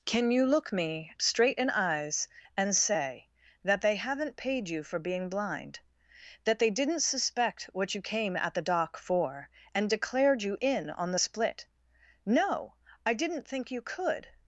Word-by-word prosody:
"Can 235 +1 +2
you 260 +1 +5
look 300 -3 +2
me 160 -3 -3
straight 245 +2 +4
in 255 +2 +2
eyes 155 - +1 0.3
and 195 0 +3
say 140 - +2 0.4
that 200 +1 +3
they 210 -1 +3
haven't 275 +5 -3
paid 255 -5 -3
you 165 -2 -4
for 155 +4 -5
being 180 +2 -4
blind? 205 - -5 0.6
That 225 0 +3
they 225 0 +4
didn't 285 +8 0
suspect 245 -6 +2
what 195 +1 -2
you 205 - -4
came 210 -1 -2
at 170 0 -1
the 175 - -1
dock 165 -2 0
for, 155 -6 -2 0.2
and 200 +1 +1
declared 255 +3 +3
you 200 0 -3
in 265 +1 0
on 175 0 -4
the 180 - 0
split? 220 +5 0 0.6
No! 320 - +1 0.3
I 230 - +4
didn't 330 +2 -3
think 265 -2 -6
you 245 -2 -5
could!" 325 +3 -4
210 Hz, 170 wpm, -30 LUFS, 180-260 Hz, 0.6 s, you